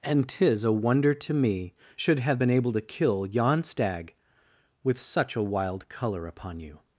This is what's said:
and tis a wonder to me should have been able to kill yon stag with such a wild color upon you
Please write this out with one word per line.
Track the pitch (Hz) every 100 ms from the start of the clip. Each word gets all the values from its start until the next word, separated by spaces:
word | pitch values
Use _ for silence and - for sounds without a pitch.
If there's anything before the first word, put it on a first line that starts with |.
and | - 147 127
tis | - 180 107
a | 113
wonder | 107 117 131 143
to | 143 -
me | 151 123 92 90 _ -
should | - - 147
have | 127 127
been | 123
able | 127 123
to | 110
kill | - - 156 98 98
yon | 113 120 156
stag | 160 - 104 87 85 _ _ _ _ _ _ _
with | 131 127
such | - 175 - 117
a |
wild | 104 98 95 95 -
color | - 117 95 85
upon | - 95 82
you | 78 73 _